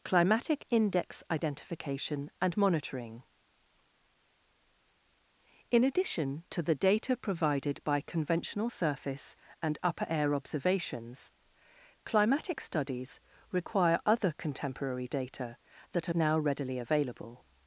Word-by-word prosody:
Climatic 215 - +3
Index 210 -6 +2
Identification 150 -2 -3
and 185 0 +1
Monitoring 135 - 0 2.5
In 240 0 +6
addition 165 - +1
to 175 - -1
the 160 0 +2
data 210 - +3
provided 155 - 0
by 145 -1 +2
conventional 170 +8 -1
surface 145 - -2 0.3
and 155 -2 0
upper 175 -1 +1
air 150 -2 +2
observations, 140 -4 -2 0.7
climatic 270 - +3
studies 130 -4 -3 0.3
require 180 -2 +3
other 210 -6 +4
contemporary 135 -4 -4
data 125 -2 -4 0.3
that 175 0 -1
are 170 - 0
now 160 -2 +3
readily 140 -4 -1
available. 125 -2 -2
155 Hz, 100 wpm, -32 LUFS, 140-185 Hz, 2.5 s, In